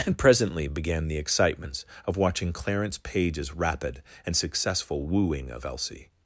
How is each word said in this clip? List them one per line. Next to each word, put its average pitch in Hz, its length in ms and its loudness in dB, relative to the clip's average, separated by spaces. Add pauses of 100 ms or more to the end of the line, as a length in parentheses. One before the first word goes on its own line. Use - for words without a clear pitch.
And 185 120 0
presently 107 500 6
began 80 400 -2
the 78 100 -2
excitements - 680 0 (200)
of 90 120 -2
watching 90 360 2
Clarence 101 440 -2
Page's 76 560 -2
rapid 78 480 -2 (240)
and 87 100 -2
successful 76 720 0
wooing 78 460 0
of 60 140 -12
Elsie. - 460 -8 (140)